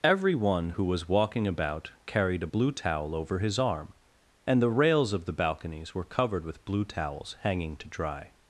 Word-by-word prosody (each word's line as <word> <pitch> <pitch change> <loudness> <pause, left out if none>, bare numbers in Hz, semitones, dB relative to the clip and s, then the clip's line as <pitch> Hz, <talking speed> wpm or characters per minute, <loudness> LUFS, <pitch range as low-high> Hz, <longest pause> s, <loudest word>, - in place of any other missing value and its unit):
Every 190 0 +6
one 95 - +1
who 95 +3 -2
was 90 -1 -1
walking 105 +2 +3
about 80 -4 -2
carried 95 -3 +1
a 85 - -3
blue 110 - +1
towel 80 - -2
over 80 +4 -2
his 105 +1 0
arm, 105 - 0 0.5
and 130 -2 +5
the 120 - +5
rails 145 -3 +5
of 85 -4 -3
the - - -4
balconies 80 +2 -3
were 95 - -3
covered 100 -3 0
with 80 0 -11
blue 100 +1 0
towels 85 -8 -6
hanging 85 -7 -2
to - - -13
dry. - - -6
95 Hz, 190 wpm, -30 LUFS, 80-110 Hz, 0.5 s, Every